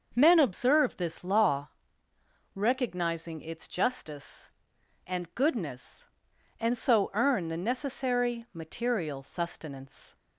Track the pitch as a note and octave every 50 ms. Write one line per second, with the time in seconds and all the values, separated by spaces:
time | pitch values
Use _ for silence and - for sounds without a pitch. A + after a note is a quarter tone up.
0 | _ _ - A#3+ C4+ D#4+ F4 E4+ D4 G3+ F#3 - - B3 C#4+ D#4 C#4+ A#3+ - -
1 | F3+ D#3+ - - - F3+ G3 A3 G#3+ E3+ C#3 C#3 C#3+ - _ _ _ _ _ _
2 | _ _ _ _ _ _ _ _ _ _ _ F#3+ G3+ A3+ B3+ B3+ C4 F#3 F3+ F3+
3 | F3 E3+ E3 E3 - E3+ D#3+ D#3 - D#3+ D#3+ - - - - - - B3+ B3 -
4 | - - D3 C#3+ - - - - - - _ _ _ _ _ _ _ _ _ _
5 | _ - F#3 F3+ F3 - _ - - A3+ C4 A#3 E3+ C#3+ B2 B2+ - - - -
6 | - _ _ _ _ _ _ _ _ _ _ _ A3 A#3 B3 - - - A#3+ G#3+
7 | G3 - - G3+ B3 C#4+ C4 G3+ E3+ E3 D#3+ E3+ F3+ A3 B3+ - - C4+ - -
8 | - B3+ B3 B3 B3 A#3+ A#3+ A#3 A#3 _ _ E3+ D#3+ - - - A#3 B3 A#3+ G#3
9 | E3 D3+ C#3+ C3+ C3+ - - - E3+ A3+ - - - D3 C#3 C3+ C3+ C3+ - -
10 | - - _ _ _ _ _